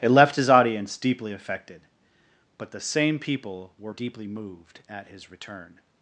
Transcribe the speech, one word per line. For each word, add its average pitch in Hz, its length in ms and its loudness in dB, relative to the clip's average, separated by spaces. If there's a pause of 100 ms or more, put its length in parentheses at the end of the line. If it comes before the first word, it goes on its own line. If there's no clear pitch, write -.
It 117 80 2
left 139 260 8
his 131 140 0
audience 117 480 4
deeply 120 340 -2
affected; 95 500 -12 (760)
but - 140 -14
the 107 80 -12
same 151 400 -2
people 98 580 -8
were 107 160 -14
deeply 110 380 -10
moved 101 600 -14
at 101 200 -14
his 98 240 -20
return. 90 480 -18 (220)